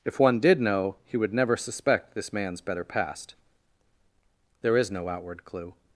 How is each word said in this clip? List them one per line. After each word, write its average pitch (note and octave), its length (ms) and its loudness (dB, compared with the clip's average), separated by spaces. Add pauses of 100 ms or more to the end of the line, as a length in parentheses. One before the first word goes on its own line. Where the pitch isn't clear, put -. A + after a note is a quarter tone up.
If - 160 -4
one B2+ 200 6
did D#3+ 200 6
know G2 360 0 (100)
he - 120 -6
would G#2+ 160 0
never A#2+ 220 2
suspect - 600 -2
this - 180 -8
man's F#2+ 280 -6
better F2 220 -6
past. - 520 -6 (1300)
There A#2 160 4
is A#2+ 140 2
no F2+ 180 -6
outward F2 360 -10
clue. F2 280 -10 (220)